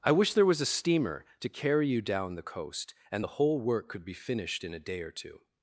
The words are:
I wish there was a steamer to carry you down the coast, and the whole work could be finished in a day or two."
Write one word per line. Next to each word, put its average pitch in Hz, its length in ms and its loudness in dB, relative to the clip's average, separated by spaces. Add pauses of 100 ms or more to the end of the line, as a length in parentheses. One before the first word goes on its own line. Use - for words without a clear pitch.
I - 80 4
wish 196 220 4
there 202 120 6
was 170 160 4
a 139 40 0
steamer 127 600 0 (160)
to 123 80 -4
carry 147 380 0
you 123 140 2
down 95 340 -2
the 85 60 -8
coast, - 540 -10 (160)
and 104 120 -2
the - 140 -6
whole 151 240 2
work 117 300 -2
could 87 160 -10
be 92 80 -10
finished 104 500 -6
in 85 100 -8
a 82 60 -8
day 90 220 -6
or 82 100 -8
two." 78 300 -16 (220)